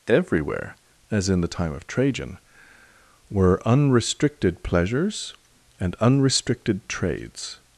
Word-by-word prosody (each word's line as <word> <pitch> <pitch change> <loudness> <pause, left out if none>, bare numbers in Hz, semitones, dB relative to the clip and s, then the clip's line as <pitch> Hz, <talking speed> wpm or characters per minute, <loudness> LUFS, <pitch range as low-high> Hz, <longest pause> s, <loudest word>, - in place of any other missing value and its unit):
Everywhere, - - 0 0.4
as 100 -3 0
in 95 -2 +2
the 85 - 0
time 85 -2 -5
of 70 - -13
Trajan, 130 0 -2 0.9
were 95 -1 +3
unrestricted 125 - +2
pleasures 125 - -1 0.4
and 90 0 -3
unrestricted 125 -3 +2
trades. - - -6
115 Hz, 100 wpm, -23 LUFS, 90-135 Hz, 0.9 s, were